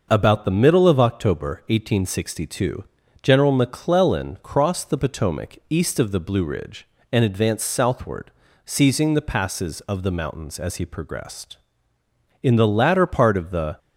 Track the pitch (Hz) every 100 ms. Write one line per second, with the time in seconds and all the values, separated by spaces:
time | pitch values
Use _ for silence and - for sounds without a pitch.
0 | _ 110 107 107 - 95 135 180 180 135
1 | 117 - 107 85 71 - - 110 - 104
2 | 95 - 87 - 78 - 90 - - _
3 | _ _ - 135 143 135 120 - - 175
4 | 180 80 67 95 - 143 151 180 - 147
5 | 135 - 101 71 52 - _ 160 175 -
6 | 110 98 82 98 80 67 - - _ _
7 | _ 120 113 95 110 107 - - 123 127
8 | 80 64 - _ _ _ - - 139 131
9 | 156 151 - 110 95 - 87 69 - 98
10 | 95 87 76 - 76 - 82 - 87 -
11 | 76 62 50 - - - _ _ _ _
12 | _ _ _ _ 139 117 113 104 139 185
13 | 180 - 117 98 85 87 78 76 _